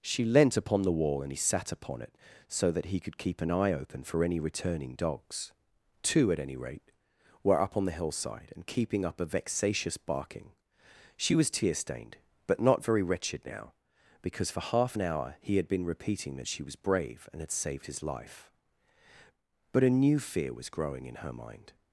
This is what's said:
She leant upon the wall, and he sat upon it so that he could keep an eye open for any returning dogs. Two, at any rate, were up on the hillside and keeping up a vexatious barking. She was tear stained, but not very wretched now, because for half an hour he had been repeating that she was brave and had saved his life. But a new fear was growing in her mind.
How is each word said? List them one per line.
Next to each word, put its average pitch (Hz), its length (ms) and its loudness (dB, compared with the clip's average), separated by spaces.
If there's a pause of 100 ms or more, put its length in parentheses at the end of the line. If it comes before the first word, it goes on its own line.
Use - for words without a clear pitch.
She - 240 -2
leant 120 320 8
upon 104 240 2
the 95 100 4
wall, 76 300 2
and 69 100 -6
he 67 60 -8
sat - 340 0
upon - 300 -8
it - 140 -14 (320)
so - 240 0
that 82 140 -2
he 92 140 -2
could - 200 -8
keep - 220 -4
an 82 100 0
eye 95 200 2
open 67 320 -6
for 82 200 -2
any 85 160 0
returning 76 560 -4
dogs. - 580 -6 (480)
Two, 127 300 4
at 80 80 0
any 67 180 -8
rate, 64 340 -10 (520)
were 92 180 6
up 98 160 0
on 98 80 2
the 82 120 -2
hillside 67 580 -6
and 85 100 -14
keeping 107 400 0
up 85 160 -6
a 87 40 0
vexatious - 720 -2
barking. - 560 -6 (640)
She - 200 2
was 160 160 4
tear 87 240 2
stained, 57 420 -8 (300)
but 95 120 4
not 127 260 6
very 110 180 4
wretched - 420 -2
now, 53 280 -12 (500)
because - 260 -2
for - 120 -4
half 120 360 2
an 107 60 -4
hour 76 400 -2
he 101 160 0
had 87 100 2
been 92 180 0
repeating 82 520 -4
that 65 120 -8
she - 140 -8
was 69 140 -12
brave 85 560 -2
and 78 80 -12
had 80 100 -8
saved - 360 -6
his - 160 -10
life. 67 500 -8 (1200)
But 131 120 6
a 127 60 6
new 139 300 6
fear 69 320 -4
was 58 180 -12
growing 69 360 -4
in 60 100 -12
her 65 160 -8
mind. 57 400 -14 (200)